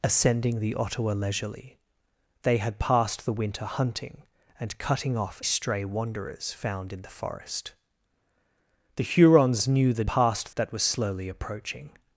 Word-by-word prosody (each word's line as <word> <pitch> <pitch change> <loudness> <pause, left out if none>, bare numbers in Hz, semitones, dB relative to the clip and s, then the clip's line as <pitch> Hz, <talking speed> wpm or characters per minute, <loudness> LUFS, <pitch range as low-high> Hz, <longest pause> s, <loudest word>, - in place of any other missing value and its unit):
Ascending 120 -1 +4
the 110 +1 -2
Ottawa 115 -4 -2
leisurely, 105 +6 -5 0.6
they 120 -1 +3
had 110 -1 -5
passed 115 -4 +1
the 120 - -1
winter 105 -2 -5
hunting 125 -4 -4 0.4
and - - -7
cutting 135 -2 -1
off 100 -6 -5
stray 100 -1 0
wanderers 110 +1 -6
found 95 -1 -7
in 95 -1 -11
the - - -16
forest. - - -8 1.2
The - - -1
Hurons 145 - +7
knew 135 -2 +4
the 110 - -1
passed 115 -1 +1
that - - -2
was - - -1
slowly 95 -5 0
approaching. 105 +3 -9
115 Hz, 140 wpm, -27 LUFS, 100-125 Hz, 1.2 s, Hurons